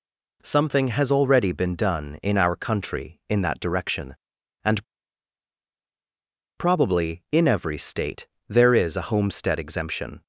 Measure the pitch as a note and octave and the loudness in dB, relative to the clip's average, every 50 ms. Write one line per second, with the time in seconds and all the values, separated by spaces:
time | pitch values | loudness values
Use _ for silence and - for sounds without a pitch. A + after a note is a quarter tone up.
0 | _ _ _ _ _ _ _ _ - - - D3 D3+ D3 - C#3 C3+ B2+ G#2+ C3 | _ _ _ _ _ _ _ _ -12 0 0 0 0 2 0 0 0 0 0 0
1 | C#3+ A#2+ C#3 C#3 C#3+ B2+ C3+ B2+ G#2+ F#2 E2 - F#2 F2+ F2+ - G#2+ G2 F2 D#2 | 0 2 2 2 4 4 4 4 4 2 0 0 -2 -2 0 0 0 0 0 -2
2 | D2 C#2+ D2+ - - G2+ G#2 G2+ F2+ F2 F2 _ - - A2 G#2 F2+ - - C#2 | -4 -8 -12 -6 -2 0 2 2 2 2 0 _ -4 -2 -2 -2 -2 -4 -6 -6
3 | C#2 D2 - _ _ - G#2 G#2 F#2 F2 - - - F2 F2 F#2 - - - - | -8 -10 -16 _ _ -2 -2 0 0 0 -2 -2 -4 -2 -2 -2 -2 -4 -6 -6
4 | D2 C2 C2+ _ _ _ _ _ _ _ _ _ _ A2 A2 G#2 - _ _ _ | -8 -12 -14 _ _ _ _ _ _ _ _ _ _ 0 0 0 -4 _ _ _
5 | _ _ _ _ _ _ _ _ _ _ _ _ _ _ _ _ _ _ _ _ | _ _ _ _ _ _ _ _ _ _ _ _ _ _ _ _ _ _ _ _
6 | _ _ _ _ _ _ _ _ _ _ _ _ - F3 F3+ D#3+ C#3 G2 F#2 F2 | _ _ _ _ _ _ _ _ _ _ _ _ 0 0 2 2 2 2 2 0
7 | E2+ E2 E2 - _ _ - D#3+ E3+ D3 A2+ F#2+ - D#2+ D2+ D2 - - - - | 0 -2 -4 -8 _ _ 2 2 4 4 2 2 0 -4 -4 -4 -6 -6 -4 -4
8 | D#2 D2 - - - _ _ _ _ _ G#2 A#2+ B2 B2 B2 A2+ F2+ E2 D2+ F#2 | -4 -4 -6 -10 -16 _ _ _ _ _ 4 4 6 6 4 4 2 0 -2 -6
9 | E2+ - A2 G#2 G2+ G2+ - - - F#2 D#2+ D#2+ D#2 D2 - F2 D#2+ D#2+ - - | -4 -2 0 0 0 0 -2 -2 -2 -2 -2 -2 -4 -6 -6 -6 -4 -4 -6 -8
10 | - A#1 C2 - _ | -8 -10 -10 -14 _